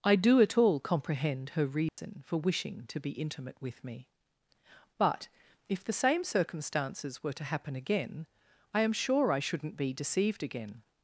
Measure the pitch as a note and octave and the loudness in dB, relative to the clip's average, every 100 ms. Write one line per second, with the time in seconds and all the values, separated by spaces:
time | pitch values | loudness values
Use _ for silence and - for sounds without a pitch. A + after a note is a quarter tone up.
0 | G3+ G3+ G#3 C4 G#3 - A#3 D3 - E3+ | 6 6 8 8 8 6 4 4 2 0
1 | - C#3 D3+ C3 C3 - C#3 D3 D#3+ - | 0 -2 0 -2 -4 -2 0 0 -2 -4
2 | - - - E3 E3+ F3+ - - A#2 D3+ | -12 -12 -6 -2 0 -2 -6 -10 -8 -8
3 | C#3+ - D3+ - B2+ - C3+ - B2+ A#2+ | -6 -6 -6 -6 -12 -10 -10 -10 -12 -14
4 | - _ _ _ _ _ _ - _ _ | -16 _ _ _ _ _ _ -20 _ _
5 | F#3+ - - _ _ _ _ F#3+ - - | 2 2 -10 _ _ _ _ -4 -2 0
6 | C4 E4 F4+ G3+ E3+ D#3+ - D#3 C3+ - | 2 2 2 0 0 -4 -4 -4 -4 -6
7 | C#3+ B2 D3 C3+ C#3+ D3+ - C3 C3 G3+ | -10 -6 -8 -6 -4 -6 -4 -8 -2 -2
8 | B2+ D3 D#3+ _ _ _ _ G#3+ A3 A3 | -2 -10 -14 _ _ _ _ 0 0 0
9 | - C4+ B3+ C#3 - D#3 D3+ - C3+ C3 | 0 2 2 0 -2 -4 -6 -4 -4 -2
10 | C#3+ - G#3 G#3 C#3+ B2+ G#2+ A2+ _ _ | -4 0 0 -2 -8 -8 -10 -14 _ _